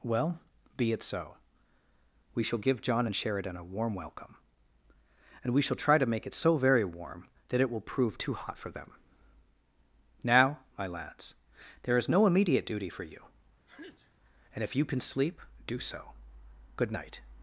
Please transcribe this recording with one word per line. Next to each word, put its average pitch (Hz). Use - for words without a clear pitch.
Well, 127
be 117
it 110
so. 85
We 117
shall 113
give 120
John 120
and 110
Sheridan 98
a 87
warm 101
welcome, -
and 123
we 139
shall 117
try 151
to 139
make 113
it 104
so 165
very 127
warm 85
that 123
it 131
will 113
prove -
too -
hot -
for -
them. 76
Now, 127
my 98
lads, 82
there 123
is 117
no 190
immediate 175
duty 98
for -
you, 80
and 113
if -
you 139
can 131
sleep, 143
do 123
so. -
Good 117
night." 95